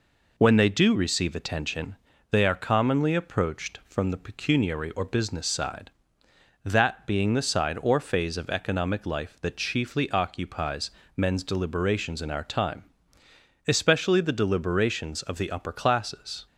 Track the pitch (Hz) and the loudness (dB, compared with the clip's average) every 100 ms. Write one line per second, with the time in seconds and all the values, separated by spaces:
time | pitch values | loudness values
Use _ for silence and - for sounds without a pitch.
0 | _ _ _ _ 113 107 104 101 202 208 | _ _ _ _ 6 8 6 6 4 4
1 | 87 - 85 80 - 80 76 82 78 95 | 0 0 -2 -4 -6 -6 -4 -6 -8 -10
2 | _ _ _ 107 98 90 - 110 120 135 | _ _ _ 4 4 2 2 2 4 2
3 | 151 170 170 - 85 78 - - _ - | 2 0 -2 0 0 -2 -12 -14 _ -2
4 | 95 90 - - - 147 95 78 80 - | -2 -2 -10 -8 0 2 2 -2 -6 -6
5 | 95 117 107 85 - - - - - _ | -2 -2 -2 -4 -6 -4 -6 -8 -18 _
6 | _ _ _ _ _ _ 101 110 120 - | _ _ _ _ _ _ 2 4 4 0
7 | - 101 101 123 - 92 78 82 - 139 | -2 2 2 2 0 0 0 0 2 0
8 | - 92 85 85 80 95 - 92 90 104 | 2 0 0 -4 -4 -4 -2 0 0 -2
9 | - 76 76 _ - - - 123 120 147 | -2 -4 -6 _ -6 -4 -4 -2 -2 -2
10 | 143 98 87 - 87 - 78 71 - - | 0 0 0 -4 -8 -4 -6 -4 -8 -12
11 | _ - 92 92 - 95 90 87 92 104 | _ -2 0 0 -2 -2 -2 0 0 0
12 | - 80 78 73 - - 92 - - _ | -4 -8 -6 -6 -4 -4 -2 -6 -16 _
13 | _ _ _ - _ _ - 139 - 160 | _ _ _ -20 _ _ -2 0 2 2
14 | - 185 160 117 101 95 85 90 113 - | 2 2 2 0 0 0 0 2 0 -2
15 | 80 78 - 87 92 87 - - 127 120 | -8 -8 -8 -6 -4 -4 -8 -2 0 0
16 | 104 - - - - | -2 -12 -14 -14 -14